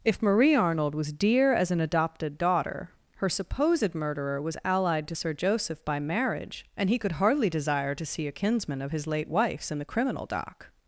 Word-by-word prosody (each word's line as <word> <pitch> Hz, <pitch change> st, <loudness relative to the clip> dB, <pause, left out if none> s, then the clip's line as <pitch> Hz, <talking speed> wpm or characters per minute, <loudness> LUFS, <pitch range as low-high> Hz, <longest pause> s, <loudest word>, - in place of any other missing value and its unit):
If 225 Hz, -4 st, +2 dB
Marie 230 Hz, +9 st, +6 dB
Arnold 165 Hz, -, +2 dB
was 150 Hz, -1 st, -3 dB
dear 245 Hz, -, +4 dB
as 180 Hz, 0 st, +2 dB
an 175 Hz, -2 st, +1 dB
adopted 160 Hz, -2 st, -1 dB
daughter, 175 Hz, 0 st, 0 dB, 0.3 s
her 195 Hz, -, 0 dB
supposed 210 Hz, -, +1 dB
murderer 145 Hz, -3 st, -3 dB
was 160 Hz, +1 st, -4 dB
allied 180 Hz, -5 st, +1 dB
to 165 Hz, -, -7 dB
Sir 165 Hz, 0 st, -3 dB
Joseph 180 Hz, -1 st, -1 dB
by 150 Hz, -1 st, -2 dB
marriage, 185 Hz, -, -3 dB
and 200 Hz, -2 st, +1 dB
he 235 Hz, -, +3 dB
could 200 Hz, -6 st, -3 dB
hardly 210 Hz, -, +3 dB
desire 145 Hz, -3 st, -1 dB
to 160 Hz, -, -7 dB
see 155 Hz, +1 st, -4 dB
a 145 Hz, -, -4 dB
kinsman 195 Hz, -, -2 dB
of 140 Hz, +3 st, -6 dB
his 155 Hz, -1 st, -4 dB
late 155 Hz, -1 st, -2 dB
wife's 215 Hz, -2 st, 0 dB
in 150 Hz, -, -4 dB
the -, -, -4 dB
criminal 235 Hz, -, -2 dB
dock. -, -, -7 dB
165 Hz, 200 wpm, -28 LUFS, 150-205 Hz, 0.3 s, Marie